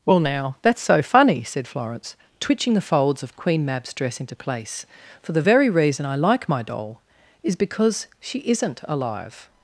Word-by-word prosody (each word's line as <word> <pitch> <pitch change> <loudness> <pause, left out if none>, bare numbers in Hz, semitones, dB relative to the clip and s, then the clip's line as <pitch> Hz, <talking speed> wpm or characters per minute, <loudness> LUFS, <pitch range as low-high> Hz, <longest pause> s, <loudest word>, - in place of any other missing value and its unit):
"Well, 190 -1 +6
now, 140 -3 -2
that's 230 +1 +4
so - - +4
funny!" 255 0 +5
said 135 -3 -6
Florence, 115 -1 -9 0.2
twitching 280 -4 +1
the 200 - +3
folds 140 -4 +1
of 130 -3 -12
Queen 160 -4 0
Mab's 130 -3 -5
dress 130 -3 -5
into 125 -2 -10
place; 120 -4 -7 0.4
"for - - -8
the 160 -2 +1
very 250 - +6
reason 150 - +2
I 135 0 -4
like 225 - +2
my 130 - 0
doll, 110 0 -10 0.4
is 185 - -1
because 220 +3 0
she 260 - -7
isn't 235 -3 -2
alive. 125 -9 -6
150 Hz, 180 wpm, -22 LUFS, -, 0.4 s, Well